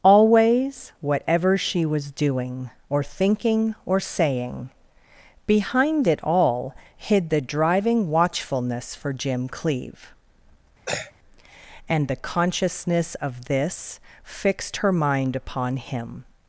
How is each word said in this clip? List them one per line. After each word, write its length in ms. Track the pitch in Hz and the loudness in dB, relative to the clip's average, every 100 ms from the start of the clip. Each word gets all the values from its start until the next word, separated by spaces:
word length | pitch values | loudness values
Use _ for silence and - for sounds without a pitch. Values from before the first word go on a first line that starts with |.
Always, 880 | 190 208 220 226 226 240 269 - - _ | 8 8 8 6 6 4 0 -8 -20 _
whatever 580 | 143 143 - 165 180 190 | -2 -2 2 2 4 2
she 280 | - 180 | 0 0
was 260 | 160 151 143 | 0 0 -4
doing 600 | - 147 127 127 127 127 - _ | -2 0 0 -4 -8 -10 -14 _
or 140 | 143 | -2
thinking 720 | 143 - 190 208 233 220 220 214 | -2 0 2 2 2 2 0 -4
or 140 | - 190 | -2 -2
saying, 720 | - - 151 127 123 135 127 _ _ _ _ - - - | -2 0 0 0 -4 -8 -12 _ _ _ _ -20 -20 -12
behind 640 | - 214 190 254 294 311 208 | 2 2 2 0 2 2 2
it 120 | 151 | 0
all 500 | - 180 151 120 131 - - _ | 2 2 2 2 -6 -12 -20 _
hid 320 | - 202 165 | 0 2 2
the 120 | 151 | -2
driving 680 | 127 147 156 185 214 233 180 | -2 0 2 2 2 0 2
watchfulness 840 | 156 175 - - 135 123 120 - | 2 2 0 -4 -2 -2 -4 -8
for 180 | - 143 | -8 -8
Jim 340 | 131 139 123 127 | -4 -4 -2 -4
Cleve. 600 | - 165 127 62 - - - _ _ _ - _ _ - - - _ - - - - - - - | -4 -4 -2 -6 -16 -20 -20 _ _ _ -20 _ _ -8 -8 -10 _ -20 -20 -20 -20 -20 -20 -2
And 200 | 160 135 | -2 0
the 80 | 131 | -4
consciousness 1000 | - 175 180 - 185 - - 170 165 - | -4 0 0 0 -4 -2 -2 0 -2 -6
of 300 | 143 123 123 | -8 -8 -2
this 540 | 135 156 - - - - - | -2 0 -6 -16 -18 -20 -20
fixed 540 | - - 196 190 - - | -18 -2 -2 -2 -8 -2
her 160 | 202 | 0
mind 420 | 180 147 139 131 | 2 0 0 -2
upon 420 | 127 - 135 127 131 | -4 -6 -4 -4 -4
him. 480 | - 123 117 120 - _ | -6 -8 -8 -14 -18 _